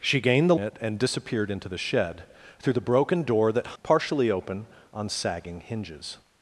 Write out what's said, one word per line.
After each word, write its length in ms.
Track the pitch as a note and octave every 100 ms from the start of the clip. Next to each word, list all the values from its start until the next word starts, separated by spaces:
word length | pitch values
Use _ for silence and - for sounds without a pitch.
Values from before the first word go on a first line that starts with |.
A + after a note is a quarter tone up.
She 160 | - C#3
gained 300 | B2 B2+ F3
the 60 | E3
it, 180 | G#2+ -
and 200 | A2 G#2
disappeared 500 | B2+ - - A#2 G#2
into 180 | F#2+ G2
the 120 | F2+
shed 440 | - B2+ F2 E2 - - - -
through 140 | -
the 80 | B2
broken 420 | G2 B2 D3 F3+
door 280 | C#3 A2 A2
that 260 | A2+ - -
partially 480 | - D#3+ - D3+ A#2
open, 340 | F#2+ - F#2+ A2 - -
on 160 | G#2+ G#2
sagging 520 | - G#2 E2+ F2 E2+
hinges. 580 | - A2+ F#2 D2 - - _ _